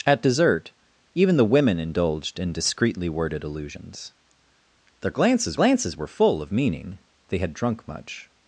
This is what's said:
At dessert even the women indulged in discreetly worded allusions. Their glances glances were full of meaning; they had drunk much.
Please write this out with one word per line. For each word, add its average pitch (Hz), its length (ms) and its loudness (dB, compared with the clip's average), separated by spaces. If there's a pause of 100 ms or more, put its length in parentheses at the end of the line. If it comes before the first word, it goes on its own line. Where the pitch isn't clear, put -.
At 143 160 4
dessert 127 500 2 (420)
even 185 240 4
the 123 80 6
women 110 340 4
indulged 80 600 -2
in 87 140 -4
discreetly 87 560 -2
worded 78 340 -4
allusions. 76 680 -12 (880)
Their 95 100 -2
glances 170 480 0
glances 190 460 0
were 76 100 -6
full 120 360 0
of 73 80 -10
meaning; 98 480 -2 (300)
they 95 100 -2
had 87 140 -2
drunk 117 340 -4
much. - 420 -14 (200)